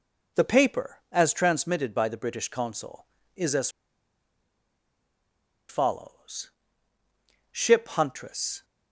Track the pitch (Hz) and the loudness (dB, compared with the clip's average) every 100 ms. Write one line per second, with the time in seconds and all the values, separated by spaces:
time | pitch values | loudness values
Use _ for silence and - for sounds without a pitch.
0 | _ _ _ - - 240 277 - - - | _ _ _ 0 4 4 4 0 -8 -16
1 | _ 175 160 - 180 160 - 170 131 104 | _ 2 2 4 2 2 -2 -2 -2 -2
2 | 113 110 120 110 - - 120 107 - - | -2 -2 -6 -6 -8 -6 -6 -8 -14 -16
3 | _ _ _ - 165 139 123 - _ _ | _ _ _ -6 -2 0 -2 -10 _ _
4 | _ _ _ _ _ _ _ _ _ _ | _ _ _ _ _ _ _ _ _ _
5 | _ _ _ _ _ _ - - 131 - | _ _ _ _ _ _ -6 0 0 0
6 | - _ - - - _ _ _ _ _ | -12 _ -16 -16 -16 _ _ _ _ _
7 | _ _ _ _ _ - - 226 226 - | _ _ _ _ _ -6 4 4 4 0
8 | 147 - - - - - _ _ _ | 0 -2 -14 -8 -8 -10 _ _ _